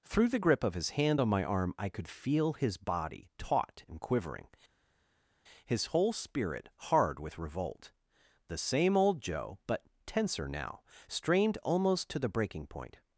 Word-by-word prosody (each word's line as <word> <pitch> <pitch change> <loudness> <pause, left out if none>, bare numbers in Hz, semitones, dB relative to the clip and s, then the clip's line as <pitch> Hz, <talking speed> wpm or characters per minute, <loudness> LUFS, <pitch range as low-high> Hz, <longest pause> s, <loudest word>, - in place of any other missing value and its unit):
Through 225 +4 +4
the 255 - +1
grip 170 -6 +5
of 100 - +1
his 85 -3 -2
hand 150 -1 +3
on 125 - +4
my 100 -2 +3
arm 95 -2 -1
I 100 -1 -3
could - - -9
feel 155 +3 0
his 115 -12 -1
body 85 -2 -4
taut - - -1
and 80 -1 -14
quivering, 90 - -2 1.2
his 115 - 0
whole 190 +8 +3
spirit - - -4
hard - - +3
with 80 +2 -10
revolt. 85 +3 -7 0.6
The - - -7
same 180 +9 +3
old 195 -5 +5
Joe, - - -6
but - - -2 0.2
tenser 205 - -1
now, 75 +1 -7 0.2
strained 200 +6 +2
almost 185 +2 +2
to 155 - -2
the 125 -6 -1
breaking 85 -10 -3
point. - - -13
130 Hz, 165 wpm, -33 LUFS, -, 1.2 s, grip